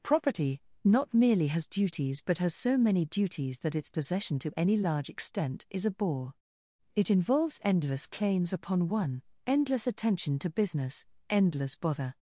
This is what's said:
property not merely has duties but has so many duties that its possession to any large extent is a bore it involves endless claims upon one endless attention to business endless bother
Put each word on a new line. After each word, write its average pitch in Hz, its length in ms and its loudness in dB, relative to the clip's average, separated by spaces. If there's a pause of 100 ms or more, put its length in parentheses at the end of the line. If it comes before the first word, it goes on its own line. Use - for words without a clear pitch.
property 170 580 0 (220)
not 214 300 4
merely 226 340 4
has 156 200 -2
duties 147 580 -2
but 175 140 0
has 175 160 0
so 254 220 0
many 202 280 4
duties 156 540 -2
that 156 160 -4
its 156 140 -4
possession 160 500 -2
to 147 200 -6
any 185 160 2
large 160 340 -2
extent - 600 -6
is 185 160 -4
a 220 60 0
bore 143 420 -4 (640)
it 208 160 2
involves 262 520 2
endless 147 440 0
claims 190 440 0
upon 180 380 -2
one 135 320 -2 (240)
endless 269 400 0
attention 196 540 0
to 175 100 -2
business 151 560 -2 (240)
endless 156 460 2
bother 139 400 -4 (200)